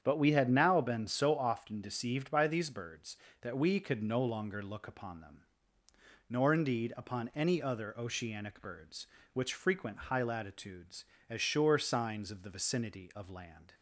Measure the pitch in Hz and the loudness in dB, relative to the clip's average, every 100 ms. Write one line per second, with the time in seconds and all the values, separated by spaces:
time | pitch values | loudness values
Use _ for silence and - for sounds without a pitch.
0 | - 151 147 147 123 127 170 180 123 117 | 2 4 6 6 6 6 8 6 4 -2
1 | 107 - 143 147 123 107 - 107 101 - | -4 2 2 4 2 0 -4 -8 -8 -6
2 | 120 120 135 147 156 165 160 107 85 80 | -2 -4 0 2 4 2 -2 -6 -10 -14
3 | - - - _ 120 131 165 196 - 120 | -18 -18 -20 _ -6 0 2 2 0 -2
4 | 107 117 127 110 107 104 98 104 - - | 0 0 0 -2 -4 -6 -8 -10 -12 -12
5 | 98 85 78 78 _ _ _ _ _ _ | -12 -12 -16 -20 _ _ _ _ _ _
6 | - - _ 123 135 160 143 117 117 - | -20 -20 _ 4 6 6 4 0 -2 -6
7 | - 123 117 147 165 175 131 117 104 120 | -6 -6 -4 0 2 2 0 -4 -6 -6
8 | 120 - 117 107 104 - 104 85 78 - | -6 -4 -6 -6 -8 -10 -12 -12 -14 -14
9 | - - _ 127 127 - 185 185 117 101 | -16 -18 _ -4 -4 0 0 0 -4 -10
10 | - 127 120 113 101 - 101 90 87 - | -2 0 0 -2 -6 -10 -14 -14 -16 -18
11 | - _ _ 113 - 147 151 147 - 123 | -20 _ _ -4 0 4 4 4 2 0
12 | 113 107 98 101 95 92 - 127 113 95 | 0 -4 -8 -10 -12 -6 -2 -2 -4 -8
13 | 90 104 92 90 87 80 87 _ | -14 -14 -12 -12 -14 -18 -20 _